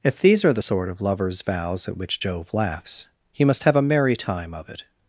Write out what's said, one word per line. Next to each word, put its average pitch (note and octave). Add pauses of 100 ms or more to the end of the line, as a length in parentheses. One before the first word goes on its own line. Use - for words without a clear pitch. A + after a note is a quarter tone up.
If C3+
these G3+
are D#3+
the A2
sort F#2
of F#2
lovers' F#2+
vows F2+
at -
which F#2
Jove F2
laughs, G2 (240)
he D3
must C#3
have C#3+
a C#3+
merry C#3
time E2+
of E2
it. - (260)